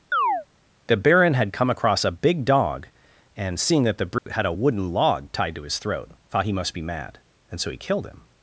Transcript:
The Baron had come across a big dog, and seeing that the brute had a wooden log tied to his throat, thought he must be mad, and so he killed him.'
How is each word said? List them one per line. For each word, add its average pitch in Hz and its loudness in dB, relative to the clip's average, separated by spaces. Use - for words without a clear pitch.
The 117 4
Baron 165 6
had 113 2
come 127 0
across 110 2
a 92 0
big 151 0
dog, 101 2
and 92 -4
seeing 156 2
that 110 2
the 98 -2
brute - -6
had 107 0
a 87 0
wooden 98 0
log 90 0
tied 85 -2
to 80 -10
his 73 -8
throat, 85 -6
thought 98 0
he 104 -2
must 95 -4
be 85 -8
mad, 78 -8
and 87 -10
so - -4
he 71 -8
killed 190 -4
him.' - -18